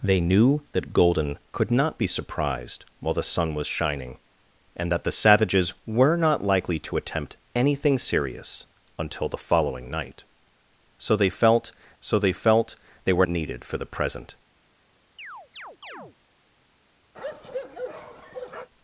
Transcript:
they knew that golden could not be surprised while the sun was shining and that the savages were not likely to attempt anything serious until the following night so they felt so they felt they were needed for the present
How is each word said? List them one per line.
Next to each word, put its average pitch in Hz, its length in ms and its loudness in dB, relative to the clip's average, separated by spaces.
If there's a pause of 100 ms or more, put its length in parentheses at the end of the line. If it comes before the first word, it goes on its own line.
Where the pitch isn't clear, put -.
they 95 160 4
knew 107 520 4
that - 220 -2
golden 82 440 4 (140)
could - 180 -2
not 135 300 0
be 101 80 0
surprised 67 800 -6 (140)
while 78 140 -2
the 82 80 0
sun 82 320 0
was 76 140 -4
shining 69 500 -4 (580)
and 87 160 -2
that 85 120 0
the - 80 -2
savages 98 640 4 (100)
were 127 320 2
not 160 260 0
likely 95 360 0
to - 180 -4
attempt - 400 -6 (160)
anything 139 460 2
serious 69 680 -4 (320)
until 78 320 -4
the - 80 -4
following 67 520 0
night 76 360 -8 (720)
so - 180 0
they 98 140 2
felt 113 420 2 (280)
so - 180 -2
they 98 140 2
felt 110 420 2 (300)
they 95 80 2
were 90 140 4
needed 73 360 -4
for - 140 -8
the 69 80 -6
present - 500 -6 (4000)